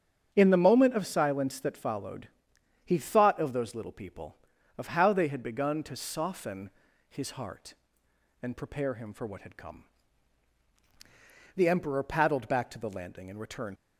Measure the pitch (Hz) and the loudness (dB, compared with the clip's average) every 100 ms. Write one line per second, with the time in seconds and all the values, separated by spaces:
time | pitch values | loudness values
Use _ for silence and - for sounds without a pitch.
0 | _ _ _ - 190 180 180 240 262 233 | _ _ _ 6 8 8 8 8 6 4
1 | 180 175 147 139 135 - 147 - 131 104 | -2 0 2 2 -2 -2 -6 -4 -6 -6
2 | 98 98 - _ _ _ _ _ _ 175 | -8 -12 -16 _ _ _ _ _ _ -2
3 | - 220 208 - 151 123 113 113 - - | 2 6 6 4 -2 -2 -6 -8 -12 -12
4 | 95 - 78 - _ _ _ - 127 170 | -14 -12 -14 -14 _ _ _ -14 -6 4
5 | 190 190 156 139 123 117 143 156 147 160 | 4 4 0 -2 -8 -4 -2 -4 -6 -10
6 | - 165 170 180 113 95 98 _ _ _ | -10 -6 -6 -6 -10 -10 -12 _ _ _
7 | _ - 135 - 113 60 - _ _ _ | _ -10 -10 -8 -12 -12 -18 _ _ _
8 | _ _ _ _ 123 120 143 147 139 113 | _ _ _ _ -10 -8 -10 -6 -6 -6
9 | 110 104 113 95 104 - 80 82 _ _ | -10 -10 -10 -10 -14 -16 -18 -18 _ _
10 | _ _ _ _ _ _ _ _ _ _ | _ _ _ _ _ _ _ _ _ _
11 | - _ - - - 185 170 180 160 135 | -20 _ -20 -20 -14 0 2 2 0 -4
12 | 139 160 156 143 113 131 117 123 107 95 | -2 2 2 2 0 -2 -2 -8 -8 -8
13 | 90 98 92 104 107 - 110 95 _ | -12 -14 -14 -12 -12 -10 -12 -12 _